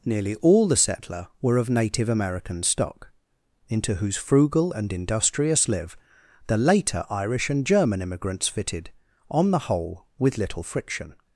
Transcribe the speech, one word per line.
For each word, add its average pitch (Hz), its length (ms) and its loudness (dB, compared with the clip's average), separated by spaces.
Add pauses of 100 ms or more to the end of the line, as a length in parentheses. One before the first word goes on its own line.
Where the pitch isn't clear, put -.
Nearly 104 320 -2
all 202 320 6
the 151 80 4
settler 90 520 -2 (140)
were 123 160 2
of 120 120 0
native 117 400 0
American 92 540 -2
stock - 480 -2 (580)
into 110 260 -2
whose 101 220 -2
frugal 151 560 2
and 104 180 -6
industrious 110 800 0
live 85 260 -4 (520)
the 110 100 2
later 143 520 2
Irish 104 400 -4
and 143 160 0
German 139 360 2
immigrants 92 460 -4
fitted, 90 440 -6 (380)
on 175 220 2
the 175 80 2
whole, 87 480 -4 (120)
with 131 180 2
little 90 260 -4
friction. - 520 -8 (200)